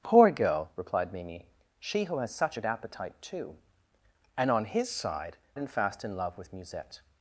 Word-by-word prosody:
Poor 225 0 +11
girl!" 75 - +1
replied - - -2
Mimi." 85 -1 -10 0.3
She 210 0 -1
who 175 - -3
has 120 -4 -3
such 160 -5 0
a 115 - -6
appetite, 115 0 -5
too."" - - -8 0.8
And 130 0 +4
on 110 -2 +3
his 235 - 0
side, 240 - -4 0.2
And 140 -1 -5
fast 100 -6 -1
in 105 -4 -6
love 90 -1 -4
with 95 -1 -15
Musette." 90 -2 -11
115 Hz, 175 wpm, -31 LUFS, -, 0.8 s, Poor